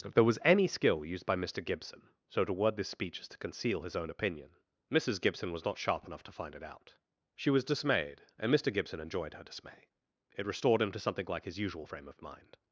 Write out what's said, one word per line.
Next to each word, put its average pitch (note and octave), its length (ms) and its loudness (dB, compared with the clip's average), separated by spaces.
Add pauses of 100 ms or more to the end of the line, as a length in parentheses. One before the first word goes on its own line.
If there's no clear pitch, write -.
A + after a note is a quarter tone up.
If - 120 -12
there A#2 80 10
was A2+ 200 6
any E3 240 8
skill E2+ 380 2
used F2+ 200 -6
by F#2+ 100 2
Mister F#2 260 -4
Gibson - 420 -6 (240)
so G2+ 180 0
to G2 80 -2
word G#2 240 2
this G2 120 -4
speech - 300 -8
as - 80 -16
to - 100 -18
conceal F2+ 440 -4
his F2 140 -8
own E2 140 -2
opinion, D#2 420 -6 (380)
Missus B2 300 0
Gibson F#2+ 320 0
was E2+ 140 -8
not G2+ 120 -2
sharp - 300 -2
enough E2 160 -12
to - 80 -16
find D2 240 -10
it D2+ 80 -12
out. D#2 300 -16 (420)
She - 140 0
was C3+ 160 4
dismayed, G#2 580 0 (160)
and A2+ 120 2
Mister C#3 200 4
Gibson F#2+ 280 -4
enjoyed E2 360 -6
her - 80 -16
dismay; - 460 -18 (460)
it G2+ 120 -4
restored A2+ 360 4
him G2+ 100 2
to G#2 80 -8
something G2 280 -2
like E2+ 160 -4
his F#2 160 -8
usual E2+ 260 -4
frame C#2+ 240 -12
of - 140 -18
mind. C#2 360 -16 (140)